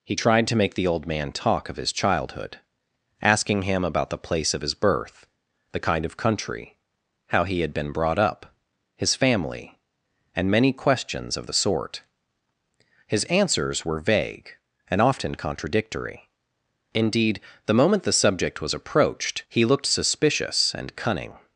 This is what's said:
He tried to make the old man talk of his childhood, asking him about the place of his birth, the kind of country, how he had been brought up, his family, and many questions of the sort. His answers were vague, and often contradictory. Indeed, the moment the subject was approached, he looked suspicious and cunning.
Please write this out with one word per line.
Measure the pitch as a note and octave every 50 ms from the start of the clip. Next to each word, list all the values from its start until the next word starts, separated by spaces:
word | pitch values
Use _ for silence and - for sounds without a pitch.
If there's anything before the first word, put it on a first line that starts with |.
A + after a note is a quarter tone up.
| _
He | - G#2+
tried | - - A#2 A2+ A2+ A2+
to | - A#2+
make | A2 G2+ F#2+ -
the | - F#2
old | F2+ E2+ E2 D2+
man | E2 D#2 D2+ D2 C#2
talk | - - - A#2 G2 D2+ - -
of | C#2+
his | C#2+ C2 - -
childhood, | - - G2+ F#2 D#2 C2 C2 - - G1+ G1+ - - _ _ _ _ _ _ _ _ _ _ _ _
asking | - G#2 G#2+ - - - G#2 G2+ F#2+
him | G2 F#2+ F#2 F2+
about | E2+ D2+ D#2+ C2+ -
the | -
place | - - - F2+ E2 D2 - -
of | D2
his | D2+ D2 D2
birth, | _ - G2+ E2 A#1+ - - _ - - _ _ _ _ _ _ _ _ _
the | - F2+
kind | - - E2+ D#2+ D#2+
of | D#2+ -
country, | - - A2+ G#2+ - - - A1+ A1+ A#1+ - _ _ _ _ _ _ _ _ _ _ _
how | _ - G2 F2
he | F#2+ F#2+ F2
had | E2 D2+ C#2+
been | D2+ D2 D2
brought | D2 D#2+ D#2+ D#2+ E2 F#2
up, | G#2+ F2 - _ - - _ _ _ _ _ _ _ _ _
his | _ G2+ - -
family, | - C#3 C3 A#2+ G2+ E2 C2 B1 B1 C2 - _ _ _ _ _ _ _ _ _ _ _ _ _
and | - F2+ F#2+
many | G2+ A2 B2+ C3+
questions | B2+ - - C#3+ C3 B2+ - - - C2 A#1+ B1 -
of | C#2 A#1
the | - -
sort. | - - G#2 F2+ C#2 A1+ - - - _ _ _ _ _ _ _ _ _ _ _ _ _ _ _ _ _ _ _ _ _
His | _ A2+ G#2 -
answers | - E3+ F#3+ G3+ - - - C#2+ C2+ C#2 - -
were | E2 D#2+ D#2
vague, | D#2 A2+ A2 F#2+ C#2 A1+ G#1 - _ - - _ _ _ _ _ _ _
and | F#2 F#2+
often | A2+ C3+ C3 - - D2+ D2
contradictory. | - - D#2 C#2+ - - D#2 D#2+ G#2+ - _ - C#2 B1 G#1+ - - _ _ _ _ _ _ _ _ _ _ _ _ _ _ _
Indeed, | A2+ A2+ A2 G#2 A#2 A2+ A2 G#2 - - - - _ _
the | - G#2+
moment | A#2 C#3 F3+ G#3+ F#3+ -
the | G#2 F#2
subject | - - G#2+ F#2+ F2 F2 D2+ - -
was | D#2 D2 D2
approached, | C#2+ _ - - D#3 B2+ D2+ A#1 - - - - - - _
he | - A#2+ A2+
looked | A2+ C#3 C3+ -
suspicious | - - - D#2+ - - _ D3+ D3+ - - - - - - - - -
and | - B1+ - _
cunning. | - - B2 G2+ D2 A#1+ A1 G#1+ - _ _ _